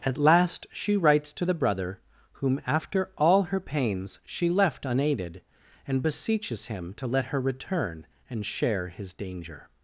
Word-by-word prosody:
At 135 -1 -1
last 170 +4 +5
she 205 - 0
writes 150 -5 +4
to 175 - -2
the 180 - +2
brother 100 - -1 0.3
whom, 135 0 0
after 190 +5 0
all 180 +6 +6
her 190 +1 -2
pains, 105 - -3
she 170 - -1
left 180 -4 +2
unaided, 125 - -1 0.5
and 135 -1 0
beseeches 160 - -1
him 95 -4 -7
to 130 - -6
let 130 +1 +1
her 135 +1 -1
return 130 - -3 0.2
and 115 -5 -5
share 95 -6 0
his 90 +1 -9
danger. 85 -6 -10
135 Hz, 160 wpm, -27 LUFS, 100-165 Hz, 0.5 s, all